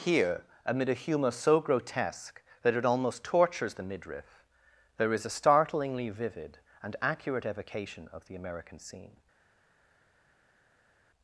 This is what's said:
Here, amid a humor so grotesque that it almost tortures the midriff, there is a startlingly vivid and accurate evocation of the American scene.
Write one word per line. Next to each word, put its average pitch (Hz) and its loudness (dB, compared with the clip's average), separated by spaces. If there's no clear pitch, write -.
Here, 101 2
amid 131 0
a 127 2
humor 143 0
so 156 4
grotesque 123 -2
that 117 6
it 117 0
almost 123 2
tortures 175 2
the 98 -8
midriff, 82 -10
there 113 2
is 107 -2
a - -4
startlingly 139 4
vivid 95 -8
and 104 -8
accurate 135 -4
evocation 101 -8
of 82 -16
the - -16
American 87 -10
scene. - -18